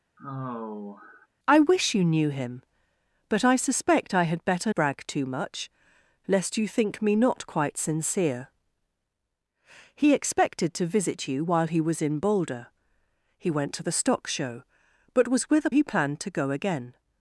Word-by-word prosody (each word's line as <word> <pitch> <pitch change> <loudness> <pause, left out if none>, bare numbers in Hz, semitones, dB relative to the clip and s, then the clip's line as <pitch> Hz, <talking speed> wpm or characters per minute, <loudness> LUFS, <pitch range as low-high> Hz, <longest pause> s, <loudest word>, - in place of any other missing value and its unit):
I 285 +2 +9
wish 365 -3 +5
you 190 - +3
knew 160 -3 +2
him, 125 -2 -8 0.7
but 215 -1 0
I 255 +1 +7
suspect 270 - +1
I 180 -1 +4
had 170 0 -3
better 190 +3 0
brag 150 -7 -1
too 140 -3 -4
much, 130 0 -6 0.6
lest 195 +1 0
you 220 -2 0
think 205 +1 -1
me 210 -1 +2
not 245 +3 +2
quite 150 -4 -3
sincere. 155 - -1 1.4
He 290 -1 +5
expected 255 - 0
to 180 -2 -2
visit 185 -1 -1
you 140 +3 -3
while 165 -2 +2
he 165 0 -1
was 160 0 -1
in 150 -1 -1
Boulder. 155 -11 -1 0.7
He 175 - -2
went 145 -2 -3
to 165 - -9
the 175 - -3
Stock 250 +9 +1
Show, 125 -7 -5 0.5
but 250 -1 +4
was 255 +1 0
with 305 0 +4
a 315 - +1
he 295 0 +4
planned 145 - -2
to 200 - -6
go 140 -6 -2
again. 140 -5 -4
175 Hz, 160 wpm, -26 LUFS, 150-220 Hz, 1.4 s, I